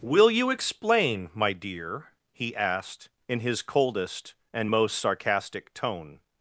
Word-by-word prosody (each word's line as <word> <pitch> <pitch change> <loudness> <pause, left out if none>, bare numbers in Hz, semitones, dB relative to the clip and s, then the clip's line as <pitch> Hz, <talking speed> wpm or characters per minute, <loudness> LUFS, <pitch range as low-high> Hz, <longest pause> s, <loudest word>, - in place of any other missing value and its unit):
'Will 220 +2 +8
you 250 +3 +3
explain, 215 - +2
my 105 -2 +2
dear?' 90 -3 -9 0.2
he 120 -1 -5
asked, - - -3 0.2
in 120 -2 -2
his 120 -2 -1
coldest 130 -10 -1 0.2
and 110 -2 -2
most 110 -1 +3
sarcastic - - -1
tone. 75 -4 -6
110 Hz, 130 wpm, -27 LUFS, 95-140 Hz, 0.2 s, Will